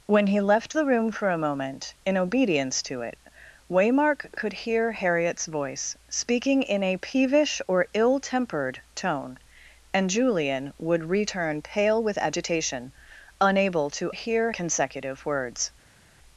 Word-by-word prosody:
When 210 0 +5
he 205 +1 +3
left 210 +7 +3
the 315 0 +2
room 230 -4 +2
for 200 -1 -1
a 175 - +1
moment, 140 -3 -4
in 190 0 +2
obedience 180 - +2
to 130 -4 -7
it, 115 - -9 0.5
Waymark 260 +11 +3
could 210 -1 -4
hear 230 +3 0
Harriet's 170 -5 0
voice 145 -5 -5
speaking 260 +3 +1
in 200 -5 -1
a 185 -1 +1
peevish 265 +7 +2
or 185 -1 +3
ill 240 +6 +4
tempered 170 - -3
tone, 140 -8 -4 0.6
and 190 0 +2
Julian 155 - +1
would 165 0 0
return 175 -4 -1
pale 210 +6 +2
with 210 -2 -2
agitation, 155 -6 -2 0.5
unable 195 -6 +3
to 175 +4 -4
hear 230 0 0
consecutive 135 -8 -3
words. 135 -5 -2
190 Hz, 135 wpm, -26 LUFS, 150-225 Hz, 0.6 s, When